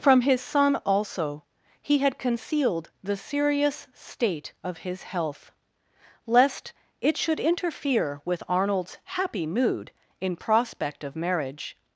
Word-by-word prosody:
From 265 Hz, -3 st, +8 dB
his 260 Hz, 0 st, +3 dB
son, 280 Hz, 0 st, +3 dB
also, 175 Hz, -7 st, -1 dB, 0.4 s
he 290 Hz, 0 st, +2 dB
had 275 Hz, -1 st, +2 dB
concealed 240 Hz, -, 0 dB
the 200 Hz, +1 st, -1 dB
serious 290 Hz, +5 st, 0 dB
state 180 Hz, -11 st, -3 dB
of 180 Hz, -2 st, -5 dB
his 180 Hz, 0 st, -6 dB
health, 160 Hz, -5 st, -5 dB, 0.7 s
lest 250 Hz, +4 st, +4 dB, 0.3 s
it 315 Hz, -, +3 dB
should 320 Hz, -2 st, +1 dB
interfere 290 Hz, -, 0 dB
with 180 Hz, -1 st, -1 dB
Arnold's 185 Hz, 0 st, 0 dB
happy 360 Hz, -, -2 dB
mood 225 Hz, +12 st, 0 dB, 0.3 s
in 185 Hz, -2 st, -2 dB
prospect 215 Hz, -10 st, 0 dB
of 140 Hz, +1 st, -7 dB
marriage. 160 Hz, -4 st, -3 dB
215 Hz, 125 wpm, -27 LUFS, 175-280 Hz, 0.7 s, From